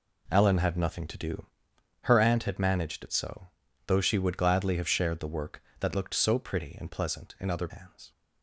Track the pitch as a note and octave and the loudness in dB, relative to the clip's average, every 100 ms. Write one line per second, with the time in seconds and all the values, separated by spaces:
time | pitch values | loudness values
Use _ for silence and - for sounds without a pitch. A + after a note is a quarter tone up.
0 | _ _ - F#2+ G#2 F#2 F2 E2+ E2+ - | _ _ 0 4 6 4 2 0 -2 -2
1 | D#2+ - D#2+ D#2+ - _ _ _ _ _ | -10 -6 -6 -6 -10 _ _ _ _ _
2 | - A#2 A2+ A#2 G#2+ F#2+ F#2+ F#2 E2 - | 4 4 6 2 0 0 0 2 -2 -8
3 | - - - - - _ _ _ - F#2+ | -6 -6 -6 -10 -16 _ _ _ 0 2
4 | - G2+ F#2 F2 F2+ F#2 F#2+ F2 E2+ - | 4 2 0 2 2 4 2 0 0 0
5 | F2 E2 D#2 D#2 D2+ - _ - F#2+ G2 | 0 -2 -4 -4 -6 -10 _ -4 -2 -2
6 | - - - B2 - F#2 D2 - E2+ - | -4 -2 0 0 0 -4 -4 -10 -8 -4
7 | E2+ - - - G2 F2 E2+ - F2+ - | -4 -4 -12 -6 -4 -2 -4 -8 -18 -20
8 | - _ _ _ | -20 _ _ _